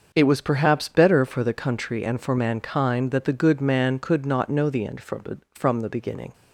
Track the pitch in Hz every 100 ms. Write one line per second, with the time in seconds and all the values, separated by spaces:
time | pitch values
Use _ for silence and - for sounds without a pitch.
0 | _ - 139 143 - 139 156 151 - -
1 | 180 160 131 123 117 113 139 117 - 117
2 | 110 123 - 127 117 113 - 147 135 123
3 | 127 131 143 131 160 143 139 131 127 131
4 | - 160 139 131 - 147 151 131 101 -
5 | - 113 - - _ - 135 120 110 120
6 | - - - - _